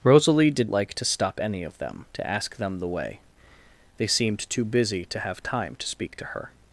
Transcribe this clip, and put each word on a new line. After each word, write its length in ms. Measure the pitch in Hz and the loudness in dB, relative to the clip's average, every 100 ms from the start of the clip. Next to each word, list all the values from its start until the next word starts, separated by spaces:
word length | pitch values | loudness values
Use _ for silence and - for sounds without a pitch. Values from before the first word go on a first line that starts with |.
Rosalie 480 | 127 147 156 156 151 | 10 8 8 6 4
did 200 | 135 110 | 2 0
like 240 | 101 101 | 0 -2
to 120 | - - | -4 -4
stop 340 | - 95 - | -2 -2 -2
any 220 | 107 95 | -4 -4
of 140 | 82 - | -8 -8
them 280 | 65 50 - | -8 -8 -14
to 120 | - - | -10 -6
ask 300 | 104 - - | -6 -6 -6
them 220 | 101 92 | -6 -4
the 100 | 87 | -4
way, 320 | 87 62 - _ _ - - - _ _ _ | -4 -6 -10 _ _ -20 -20 -20 _ _ _
they 80 | 117 | -2
seemed 420 | - 113 104 - | 2 0 -2 -4
too 160 | - | -4
busy 400 | 110 120 107 95 87 | 2 2 2 -2 -4
to 100 | 104 | -6
have 220 | 101 92 | -6 -8
time 340 | - 123 85 60 | -4 -4 -4 -8
to 80 | - | -10
speak 300 | - - - | -8 -8 -8
to 100 | - | -10
her. 240 | - - _ _ | -10 -12 _ _